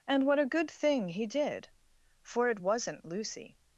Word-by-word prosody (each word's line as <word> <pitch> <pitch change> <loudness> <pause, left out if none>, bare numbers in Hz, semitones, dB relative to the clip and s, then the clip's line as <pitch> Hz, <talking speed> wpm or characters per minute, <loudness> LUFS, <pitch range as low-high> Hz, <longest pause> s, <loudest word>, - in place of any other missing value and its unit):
And 270 0 +4
what 285 +1 +5
a 295 - +5
good 315 +4 +1
thing 280 -13 +1
he 215 +7 -3
did, 290 +7 -2 0.5
for 240 0 +1
it 230 -3 -1
wasn't 205 +5 -1
Lucy. 210 +6 -8
245 Hz, 175 wpm, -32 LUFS, 220-285 Hz, 0.5 s, what